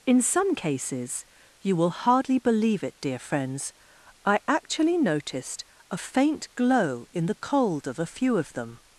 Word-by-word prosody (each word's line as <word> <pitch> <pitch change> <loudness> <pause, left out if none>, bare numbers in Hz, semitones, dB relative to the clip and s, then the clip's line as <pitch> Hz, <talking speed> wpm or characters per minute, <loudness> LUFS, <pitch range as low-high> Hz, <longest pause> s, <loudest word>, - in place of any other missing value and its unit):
In 255 -1 +6
some 355 - +3
cases, 135 - -4 0.4
you 195 -2 +1
will 170 +1 +3
hardly 260 +7 +3
believe 225 - +2
it, 130 - -6
dear 130 -4 -4
friends, 135 0 -4 0.5
I 205 +1 +5
actually 315 +4 +2
noticed 150 - -1 0.3
a - - -4
faint 290 +3 0
glow 225 - +2
in 170 -2 -2
the 215 - -2
cold 210 - 0
of 135 +2 -6
a 165 - -1
few 250 +5 0
of 160 - -4
them. 115 -2 -9
200 Hz, 160 wpm, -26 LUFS, -, 0.5 s, In